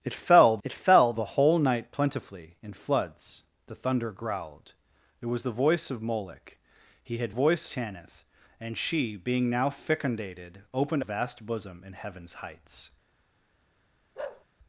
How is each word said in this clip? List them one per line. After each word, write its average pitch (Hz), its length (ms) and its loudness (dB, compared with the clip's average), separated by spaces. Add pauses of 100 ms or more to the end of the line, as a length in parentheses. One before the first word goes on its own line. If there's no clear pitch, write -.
It - 120 -8
fell 135 480 8
it - 120 -8
fell 147 400 6
the 110 200 -4
whole 156 260 4
night 127 320 2
plentifully, 95 720 -4
in 104 100 -12
floods; - 720 -4 (240)
the 110 80 -12
thunder 120 360 -2
growled; 92 640 -8 (480)
it 117 60 -8
was 120 160 -2
the 131 80 -2
voice 143 400 2
of 117 100 -6
Moloch; 107 560 -8 (460)
he 117 160 -8
had 117 120 -4
voice 143 420 0
Tanith; 98 540 -10 (340)
and 113 180 -8
she, 123 380 -4
being 123 340 0
now 123 200 2
fecundated, 101 960 -6 (100)
opened 143 320 0
vast 110 480 -6
bosom 95 400 -6
in 95 60 -14
heaven's 90 400 -12
heights. - 580 -16 (1800)